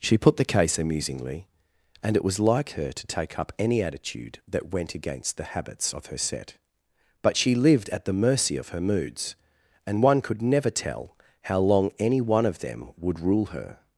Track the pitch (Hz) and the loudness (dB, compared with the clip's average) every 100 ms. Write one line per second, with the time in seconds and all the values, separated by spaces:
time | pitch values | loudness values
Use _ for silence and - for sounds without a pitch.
0 | - 110 156 - - 104 85 - 80 78 | 2 6 6 4 0 2 2 0 -2 -2
1 | 76 65 64 76 95 _ _ _ _ _ | -4 -8 -8 -10 -14 _ _ _ _ _
2 | 104 107 95 95 107 120 147 - 71 67 | 0 0 0 2 2 2 -2 -6 -6 -8
3 | - - 80 - 78 - 110 117 87 69 | -6 -6 -4 -6 -8 -2 0 2 -2 -6
4 | - - 58 - - - - 92 82 80 | -12 -10 -14 -16 -6 -6 -4 -6 -6 -8
5 | 76 65 - - 78 - - - - 71 | -8 -6 -8 -8 -8 -8 -8 -6 -6 -6
6 | - 67 - - - - _ _ _ _ | -10 -8 -6 -6 -12 -20 _ _ _ _
7 | _ _ 110 - 131 120 143 139 - - | _ _ 0 2 2 6 6 6 2 -6
8 | - 95 117 131 - 67 64 85 92 101 | -2 2 2 2 0 -4 -6 -4 0 0
9 | 71 - - - _ _ _ _ - 104 | -2 -8 -12 -12 _ _ _ _ -4 4
10 | 131 139 - 107 117 139 131 - 80 57 | 4 4 0 -2 2 2 0 -4 -6 -8
11 | - _ _ _ - 95 95 101 98 - | -12 _ _ _ -2 2 6 6 4 0
12 | 110 131 113 110 113 78 62 57 - - | 0 2 2 2 2 -2 -10 -10 -14 -4
13 | 87 80 87 107 98 76 50 - _ | -4 0 2 2 0 -6 -12 -16 _